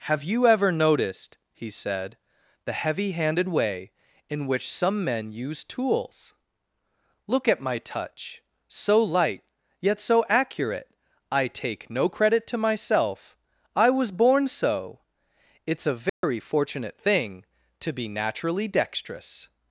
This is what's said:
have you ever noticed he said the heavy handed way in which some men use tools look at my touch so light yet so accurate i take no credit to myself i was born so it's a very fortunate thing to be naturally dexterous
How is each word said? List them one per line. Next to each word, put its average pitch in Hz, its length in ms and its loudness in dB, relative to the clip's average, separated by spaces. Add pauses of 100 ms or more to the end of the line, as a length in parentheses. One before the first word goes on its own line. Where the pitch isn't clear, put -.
have 151 180 -2
you 226 240 2
ever 202 240 6
noticed 151 680 2 (160)
he 117 160 -10
said 98 480 -6 (480)
the 120 80 -6
heavy 170 380 -2
handed 165 380 0
way 107 420 -2 (400)
in 147 160 -4
which 131 240 -2
some 202 320 0
men 113 280 -2
use 127 320 -8
tools - 720 -4 (920)
look 254 200 0
at 190 140 2
my 131 160 -4
touch - 640 -10 (260)
so 214 360 2
light 160 400 0 (360)
yet 208 220 0
so 226 260 4
accurate 156 640 -2 (420)
i 135 160 2
take - 440 -6
no 135 180 2
credit 214 380 2
to 233 100 -4
myself 208 800 0 (380)
i 240 160 6
was 262 200 0
born 254 360 4
so 101 540 -2 (680)
it's 160 180 -2
a 127 160 -2
very 127 380 -4
fortunate 143 600 -4
thing 117 460 -2 (360)
to 160 120 -2
be 117 140 -6
naturally 110 600 -2
dexterous - 800 -4 (220)